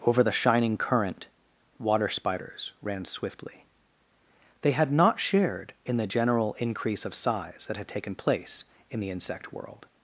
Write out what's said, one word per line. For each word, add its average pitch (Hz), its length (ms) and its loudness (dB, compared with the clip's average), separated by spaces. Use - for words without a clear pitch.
Over 120 200 6
the 110 100 4
shining 117 460 4
current, 107 500 0
water 107 300 2
spiders - 640 -4
ran 98 220 -6
swiftly. - 640 -10
They 127 100 4
had 139 220 2
not 175 260 6
shared 120 540 0
in 120 120 0
the 110 100 0
general 117 540 2
increase 113 440 -2
of 98 120 -6
size 95 520 -4
that 107 100 -6
had 104 100 -8
taken 101 260 -6
place - 520 -2
in 113 80 -4
the 101 120 -4
insect - 440 -6
world. - 340 -14